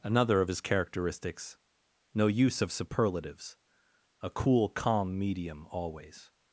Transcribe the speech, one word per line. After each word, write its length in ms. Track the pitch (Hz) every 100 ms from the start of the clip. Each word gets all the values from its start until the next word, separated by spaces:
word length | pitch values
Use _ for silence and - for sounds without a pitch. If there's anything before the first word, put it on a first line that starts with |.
Another 380 | 104 120 117 98
of 80 | 90
his 140 | 90
characteristics 960 | - 98 87 95 87 - 92 - - - _ _ _ _ _
no 140 | 110 107
use 340 | 107 131 -
of 100 | 92
superlatives. 840 | - 85 - 110 87 73 71 - - _ _ _ _ _ _
A 80 | 95
cool 400 | - 135 123 101
calm 480 | - 117 110 92 92
medium 500 | 101 90 85 76 -
always. 640 | 90 85 78 78 - - _ _